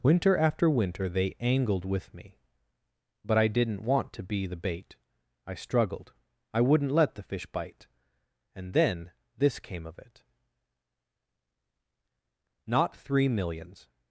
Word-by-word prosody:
Winter 175 +7 +6
after 160 +1 +3
winter, 95 - +1
they 95 +1 -1
angled 120 -7 +1
with 95 0 -4
me. - - -18 0.8
But 110 - +1
I 110 0 +6
didn't 110 -2 -1
want 135 +4 +1
to - - -9
be 95 0 -3
the 90 - -7
bait, 85 +1 -6 0.5
I - - -7
struggled, - - -2 0.4
I 115 - +4
wouldn't 140 +2 +4
let 155 0 +4
the 105 - -12
fish 95 -2 -7
bite. - - -8 0.7
And 95 -1 -10
then 85 -1 +2 0.3
this 140 0 +2
came 85 -4 -10
of 80 +1 -13
it. 120 - -23 2.4
Not - - +2
three 135 0 +1
millions. 85 - -5
105 Hz, 135 wpm, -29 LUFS, 95-135 Hz, 2.4 s, Winter